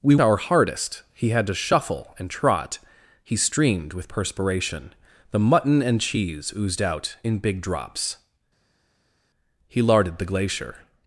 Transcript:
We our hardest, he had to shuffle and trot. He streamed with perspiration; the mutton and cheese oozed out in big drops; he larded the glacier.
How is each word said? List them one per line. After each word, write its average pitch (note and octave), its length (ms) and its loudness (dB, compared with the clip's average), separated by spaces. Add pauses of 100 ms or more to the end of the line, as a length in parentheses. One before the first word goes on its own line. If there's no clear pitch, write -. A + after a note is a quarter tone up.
We C#3+ 160 8
our A2 160 6
hardest, - 680 0 (100)
he A#2 160 -2
had A2+ 160 0
to G2 80 -2
shuffle - 640 -2
and F#2 120 -8
trot. - 500 0 (440)
He A2 140 -4
streamed F#2 560 0
with F2+ 160 -10
perspiration; F#2 840 -4 (380)
the G#2+ 80 0
mutton C#3+ 420 4
and A#2+ 200 2
cheese E2+ 520 -4
oozed G2+ 300 -2
out E2 400 -4
in A2+ 160 -2
big G2 220 -4
drops; E2 560 -6 (1500)
he B2 140 0
larded G#2 360 4
the F#2 80 -6
glacier. F#2+ 640 -6 (180)